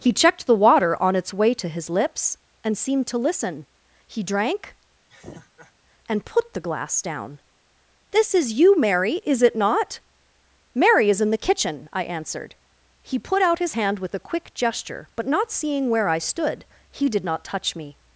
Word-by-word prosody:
He 250 - +4
checked 335 +7 +4
the 240 - +7
water 195 -6 +5
on 185 0 +2
its 185 -1 -2
way 215 +4 +3
to 195 -8 -6
his 165 0 -8
lips, 195 - -1 0.3
and 220 -1 -1
seemed 265 +4 -1
to 240 0 -3
listen: 300 +9 -3 0.4
he 220 - -7
drank, 205 - -3 1.3
and 215 -3 -2
put 470 +1 -2
the - - -6
glass - - -2
down. - - -9 0.7
"This 435 0 +3
is 310 -12 +2
you, 355 - +7
Mary, 210 - +2
is 275 -5 +1
it 240 - +6
not?" 225 - 0 0.7
"Mary 325 - +6
is 205 - +3
in 215 -1 +2
the 220 0 -2
kitchen," 255 - -1
I 185 -2 -3
answered. 165 -2 -8 0.5
He 260 - -4
put 390 +7 -1
out 340 -2 +3
his 350 -2 -3
hand 205 -3 -1
with 185 -1 -7
a 195 - -8
quick 335 -1 -6
gesture, 235 -2 -4
but 230 +3 -6
not 425 +10 0
seeing 285 -6 -2
where 225 -4 +1
I 160 0 +1
stood, 305 - -3 0.3
he 280 0 -1
did 205 -6 -2
not 160 -2 -4
touch 195 -2 -4
me. 145 -3 -12
230 Hz, 180 wpm, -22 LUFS, 195-320 Hz, 1.3 s, the